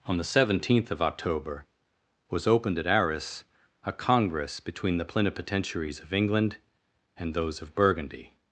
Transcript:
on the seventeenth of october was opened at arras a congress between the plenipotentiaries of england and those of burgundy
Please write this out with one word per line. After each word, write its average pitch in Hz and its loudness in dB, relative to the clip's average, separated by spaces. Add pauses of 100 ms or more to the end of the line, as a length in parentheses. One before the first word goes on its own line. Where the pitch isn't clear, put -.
on 90 0
the 85 0
seventeenth 113 4
of 80 -2
october 76 -2 (640)
was 90 -2
opened 110 2
at 80 -4
arras 87 0 (420)
a 98 -4
congress 90 0
between 92 -2
the 82 -2
plenipotentiaries 92 -4
of - -8
england 104 2 (600)
and 82 -6
those 80 -4
of 76 -16
burgundy 87 0 (180)